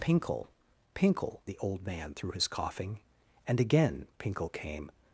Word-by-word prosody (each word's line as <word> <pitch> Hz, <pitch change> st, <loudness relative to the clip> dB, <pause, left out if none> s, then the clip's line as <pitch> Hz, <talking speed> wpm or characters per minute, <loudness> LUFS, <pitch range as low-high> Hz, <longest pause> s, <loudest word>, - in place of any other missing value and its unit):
"Pinkle, 165 Hz, 0 st, +2 dB, 0.5 s
Pinkle!" 185 Hz, -12 st, +3 dB
the 100 Hz, -1 st, -8 dB
old 95 Hz, -2 st, -3 dB
man 80 Hz, -7 st, -6 dB
through -, -, -5 dB
his -, -, +3 dB
coughing; 105 Hz, +3 st, -4 dB, 0.5 s
and 120 Hz, +1 st, +3 dB
again 150 Hz, +6 st, +5 dB
Pinkle -, -, -3 dB
came. 75 Hz, -2 st, -8 dB
100 Hz, 140 wpm, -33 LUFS, -, 0.5 s, again